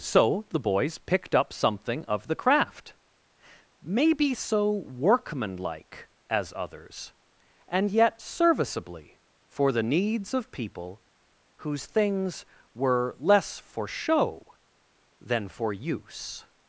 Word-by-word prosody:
So 210 +2 +4
the 160 - -1
boys 115 +7 0
picked 185 0 -1
up - - +3
something 115 +7 -1
of 105 -1 -2
the 160 - -1
craft, 275 - +2 0.9
maybe 285 - +3
so 210 -4 +1
workmanlike 130 - -2 0.2
as - - -1
others, - - -10 0.6
and 190 +3 +1
yet 225 +2 +4
serviceably 90 - 0 0.3
for 140 -1 +1
the 115 -2 +1
needs 195 - 0
of 255 -1 -2
people 100 -4 -9 0.6
whose 145 -3 -5
things 195 -5 -1 0.3
were 125 0 +1
less 200 +6 +4
for - - -7
show 320 -11 0 0.7
than 115 -5 -2
for 110 -3 -3
use. 95 - -7
160 Hz, 110 wpm, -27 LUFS, -, 0.9 s, So